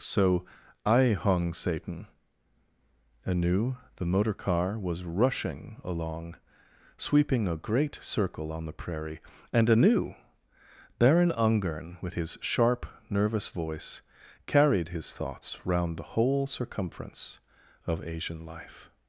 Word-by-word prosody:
So 90 -3 +2 0.4
I 120 +2 +6
hung 90 -3 +1
'Satan'..." 85 -1 -4 1.2
Anew 95 +8 +1 0.2
the 90 - -4
motor 100 +5 +2
car 95 +2 -1
was 90 -2 -4
rushing 100 +10 -1
along, 85 -1 -5 0.6
sweeping 140 -7 +3
a 85 - -1
great 125 - -1
circle 80 -6 -1
on 80 0 -6
the 80 - -7
prairie, 80 -1 -7 0.3
and 115 -1 +5
anew 115 +1 +5 0.8
Baron 170 +8 +6
Ungern 95 - 0
with 90 -2 -6
his 85 -1 -3
sharp, 120 +1 +2 0.2
nervous 105 +1 +1
voice 80 -3 -5 0.4
carried 140 - +5
his 85 -3 -2
thoughts - - -4
round 85 -2 0
the - - -7
whole 135 +4 +1
circumference 115 -9 -5 0.5
of 80 -1 -2
Asian 80 0 -6
life. 85 +1 -14
90 Hz, 115 wpm, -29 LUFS, 85-115 Hz, 1.2 s, I